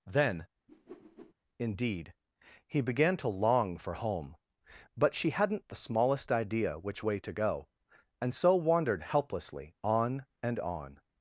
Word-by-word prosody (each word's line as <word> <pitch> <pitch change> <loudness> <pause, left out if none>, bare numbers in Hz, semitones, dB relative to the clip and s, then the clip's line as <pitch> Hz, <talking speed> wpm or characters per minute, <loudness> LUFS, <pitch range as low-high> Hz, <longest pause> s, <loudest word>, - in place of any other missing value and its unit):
Then, 125 - +2 1.1
indeed, 110 -7 -3 0.5
he 145 - +1
began 145 +8 +3
to - - -2
long 110 -2 +3
for 85 - -7
home, 85 -7 -4 0.6
but - - +4
she 165 - +3
hadn't 210 +5 0
the - - -12
smallest 125 +5 +1
idea 115 -1 0
which 100 +1 -7
way 105 -2 0
to - - -9
go - - -1 0.5
and 125 0 -1
so 180 +4 +6
wandered 165 -1 +3
helplessly 140 - -3
on 115 +5 +1 0.2
and 120 -1 -2
on. 70 -5 -7
115 Hz, 135 wpm, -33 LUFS, 95-140 Hz, 1.1 s, so